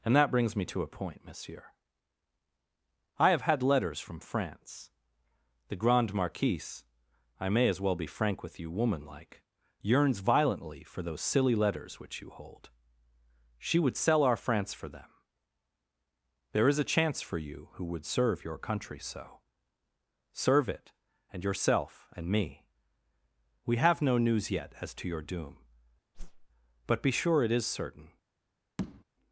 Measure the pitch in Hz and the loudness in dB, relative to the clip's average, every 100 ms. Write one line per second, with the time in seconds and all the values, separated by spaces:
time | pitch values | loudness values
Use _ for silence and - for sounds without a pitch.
0 | 113 135 143 123 117 101 90 95 78 - | 4 4 4 2 2 0 -2 -2 -4 -4
1 | 92 76 80 80 - 80 - _ _ _ | -8 -8 -16 -14 -14 -14 -18 _ _ _
2 | _ _ _ _ _ _ _ _ _ _ | _ _ _ _ _ _ _ _ _ _
3 | _ - 165 160 170 147 127 139 90 76 | _ 2 4 4 2 2 4 4 2 -6
4 | - 85 - 113 85 - - - - _ | -10 -12 -4 -4 -4 -8 -18 -18 -20 _
5 | _ _ _ _ _ _ _ 92 113 123 | _ _ _ _ _ _ _ 0 4 4
6 | 113 92 90 - 135 87 - - _ _ | 4 0 -2 0 -2 0 -6 -16 _ _
7 | _ _ _ _ 95 110 123 90 98 87 | _ _ _ _ 0 2 2 2 0 0
8 | 80 - 107 98 82 - 82 90 120 80 | -4 0 0 0 -8 -10 -8 -2 0 -2
9 | 73 73 78 - _ _ _ _ 98 127 | -6 -16 -18 -20 _ _ _ _ 0 4
10 | 143 104 95 131 147 87 80 76 - - | 4 2 4 4 4 0 -6 -12 -10 -6
11 | 85 78 - 139 131 110 104 90 - - | -4 -4 0 2 4 4 2 0 -10 -14
12 | - - - - 78 - - _ _ _ | -14 -12 -12 -14 -16 -16 -20 _ _ _
13 | _ _ _ _ _ _ - 170 147 - | _ _ _ _ _ _ 0 2 2 2
14 | - 156 135 117 - 110 98 - 78 73 | 2 4 4 2 2 0 0 -8 -12 -12
15 | - _ _ _ _ _ _ _ _ _ | -20 _ _ _ _ _ _ _ _ _
16 | _ _ _ _ _ 107 123 143 139 - | _ _ _ _ _ 2 2 2 0 2
17 | 160 - - 85 76 71 - - 87 85 | 0 -2 -6 -6 -6 -10 -14 -8 -6 -6
18 | 76 - 123 98 82 78 - 104 - 73 | -4 0 0 0 -6 -10 -6 -6 -6 -14
19 | - - 67 - _ _ _ _ _ _ | -12 -14 -16 -20 _ _ _ _ _ _
20 | _ _ _ - - 139 113 67 - _ | _ _ _ -2 2 4 2 -6 -12 _
21 | _ _ _ 92 98 95 - 113 71 - | _ _ _ -4 -4 0 2 2 0 -12
22 | - - 85 107 80 67 _ _ _ _ | -16 -8 -2 0 0 -8 _ _ _ _
23 | _ _ _ _ _ _ - 120 165 170 | _ _ _ _ _ _ -2 4 4 4
24 | 143 123 117 113 - 87 71 - - - | 2 4 4 2 0 -4 -4 -10 -10 -8
25 | 92 82 76 90 73 - _ _ _ _ | -6 -6 -4 -6 -8 -14 _ _ _ _
26 | _ - - - - _ _ _ - 117 | _ -12 -12 -12 -20 _ _ _ -2 0
27 | 135 - - 160 117 120 117 - 80 - | 0 0 0 2 2 0 -2 -6 -8 -10
28 | 78 _ _ _ _ _ _ - - - | -20 _ _ _ _ _ _ -8 -8 -10
29 | _ _ _ | _ _ _